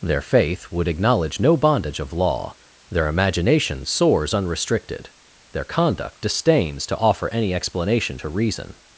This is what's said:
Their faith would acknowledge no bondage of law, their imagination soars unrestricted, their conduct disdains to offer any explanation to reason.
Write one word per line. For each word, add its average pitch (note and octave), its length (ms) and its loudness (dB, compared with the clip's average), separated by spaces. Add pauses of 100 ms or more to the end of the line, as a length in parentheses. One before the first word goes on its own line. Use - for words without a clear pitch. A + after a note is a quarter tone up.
Their D2+ 200 0
faith F2+ 500 0
would E2+ 160 0
acknowledge F2 520 0
no D3+ 160 4
bondage B2 440 0
of D2 140 -6
law, D#2+ 420 -2 (340)
their D#2+ 180 0
imagination F2+ 800 0
soars A2+ 480 2
unrestricted, G2 760 -4 (420)
their D2 120 -4
conduct - 580 -2
disdains G2+ 680 2
to - 100 -4
offer G#2 320 2
any A2 240 0
explanation F2+ 640 0
to D2 120 -6
reason. G2+ 460 -2 (220)